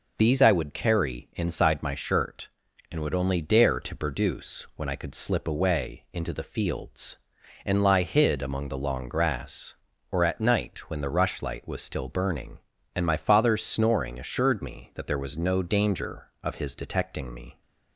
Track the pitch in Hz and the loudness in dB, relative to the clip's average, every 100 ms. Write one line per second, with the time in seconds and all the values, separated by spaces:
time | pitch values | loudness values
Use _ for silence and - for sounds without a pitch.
0 | _ - 110 139 120 92 76 - 117 110 | _ 2 2 6 6 6 0 -2 2 2
1 | 71 62 - - 85 - 82 78 73 69 | 0 -4 -10 -4 -2 2 2 2 -2 -6
2 | - 92 - - - _ _ _ _ 82 | 0 0 0 -8 -14 _ _ _ _ -6
3 | 76 90 92 90 76 110 107 64 - - | -2 0 2 0 4 4 6 2 -6 -4
4 | 76 69 104 65 - - - - 73 67 | -4 0 -2 -2 -6 -8 -10 -8 -6 -6
5 | 71 - - 90 - 76 92 82 60 57 | -6 -4 -2 0 0 0 2 0 -2 -10
6 | _ 87 82 76 - - 98 58 53 - | _ -6 -4 -6 -6 -2 -2 -2 -6 -6
7 | - - _ _ - - - 101 101 95 | -6 -6 _ _ -20 -10 0 2 4 4
8 | 87 147 151 71 67 67 71 67 69 65 | 4 2 4 2 -2 -4 -4 -2 -2 -4
9 | 62 80 82 64 73 - - - _ _ | -4 0 0 0 -2 -4 -4 -12 _ _
10 | _ 92 85 - 110 110 62 - - 76 | _ 0 0 2 2 2 -2 -12 -6 -4
11 | 71 78 92 - 64 58 - 71 - 73 | 0 2 0 0 -6 -6 -6 -6 -4 -4
12 | 65 90 95 78 53 53 _ _ _ - | -4 -2 -2 -2 -6 -16 _ _ _ -2
13 | 87 78 - 107 113 110 - - 110 104 | 0 0 4 4 4 2 0 2 2 2
14 | 60 60 - - 131 113 67 57 58 - | -2 -8 -6 -2 0 0 -6 -10 -12 -10
15 | - 71 69 76 87 92 87 101 104 95 | -4 -2 -2 -2 0 0 2 2 2 0
16 | - - - _ - - 71 - - 92 | -4 -8 -18 _ -8 -4 -6 -6 -4 -4
17 | - - 65 58 60 - _ _ _ | -2 -6 -8 -10 -14 -20 _ _ _